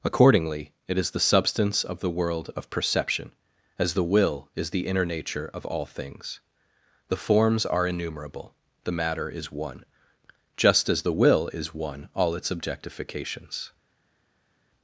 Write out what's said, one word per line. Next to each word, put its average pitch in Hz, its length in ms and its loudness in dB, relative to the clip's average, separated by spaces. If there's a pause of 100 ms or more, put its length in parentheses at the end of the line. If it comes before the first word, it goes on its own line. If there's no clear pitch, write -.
Accordingly 80 680 4 (160)
it 92 100 0
is 90 140 0
the - 80 -4
substance 101 640 2
of 90 160 -6
the 95 100 -2
world 85 460 -2
of - 160 -10
perception, - 600 -2 (460)
as 87 160 0
the 92 100 2
will 85 520 2
is 82 160 -4
the 92 160 -2
inner 95 180 0
nature 78 480 -6
of - 120 -10
all 78 200 -4
things. - 540 -12 (720)
The 92 80 -2
forms 110 500 4
are 90 180 2
innumerable, 80 680 -6 (300)
the 90 80 -4
matter 80 380 -2
is 78 220 -10
one; 71 340 -8 (720)
just - 320 4
as 85 140 0
the 85 100 0
will 92 360 4
is 78 260 -8
one 73 400 -8
all 87 180 2
its 82 160 -6
objectifications. - 1200 -8 (1120)